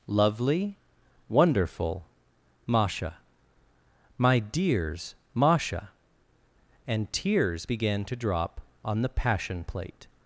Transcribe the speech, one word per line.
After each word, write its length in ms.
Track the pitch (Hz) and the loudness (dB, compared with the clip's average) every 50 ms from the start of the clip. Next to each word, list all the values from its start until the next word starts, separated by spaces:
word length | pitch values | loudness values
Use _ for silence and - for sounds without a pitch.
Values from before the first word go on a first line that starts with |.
| _ | _
Lovely, 680 | - 104 104 104 107 107 110 120 135 151 180 202 208 202 _ _ _ _ _ _ _ _ _ _ - | 0 4 4 4 4 4 2 0 0 0 0 -2 -6 -8 _ _ _ _ _ _ _ _ _ _ 0
wonderful, 760 | 113 131 170 175 135 101 90 82 - - 87 82 85 90 - _ _ _ _ _ _ _ _ _ _ _ _ | 4 4 6 6 4 2 2 0 -2 -4 -4 -4 -4 -6 -10 _ _ _ _ _ _ _ _ _ _ _ _
Masha. 480 | - 120 113 107 95 - - - 80 - - _ _ _ _ _ _ _ _ _ _ _ _ _ _ _ _ _ _ _ | 0 2 2 2 0 -2 -6 -8 -8 -10 -12 _ _ _ _ _ _ _ _ _ _ _ _ _ _ _ _ _ _ _
My 220 | - 123 127 131 120 | 0 2 2 2 2
dears 760 | 110 104 - 156 190 185 127 95 82 78 78 85 - - - _ _ _ _ | 0 -2 -4 -2 0 2 2 0 0 -2 -4 -8 -12 -14 -18 _ _ _ _
Masha!" 580 | 117 139 156 170 156 - - - 82 101 - _ _ _ _ _ _ _ _ _ _ _ _ _ _ _ _ _ _ _ | 2 4 4 4 2 0 -4 -8 -8 -10 -12 _ _ _ _ _ _ _ _ _ _ _ _ _ _ _ _ _ _ _
And 260 | - 113 110 107 - | -4 -2 -2 -2 -4
tears 540 | - - - 190 214 196 123 92 85 82 | -6 -4 -2 0 2 2 2 0 -2 -4
began 420 | - - 123 107 113 104 104 101 98 | -4 -6 -4 -2 0 0 0 -2 -4
to 100 | - 127 | -6 -6
drop 460 | 120 120 104 90 82 85 - _ - - - _ _ - | -4 -2 -2 0 0 -2 -4 _ -14 -18 -18 _ _ -6
on 160 | 110 104 110 | -2 -2 0
the 80 | 120 131 | -2 0
passion 560 | - - - 123 110 - - - 92 87 85 | -2 -2 0 0 0 0 -2 -6 -6 -6 -6
plate. 420 | - - 95 87 - - _ - - _ _ _ | -8 -8 -8 -10 -10 -14 _ -20 -20 _ _ _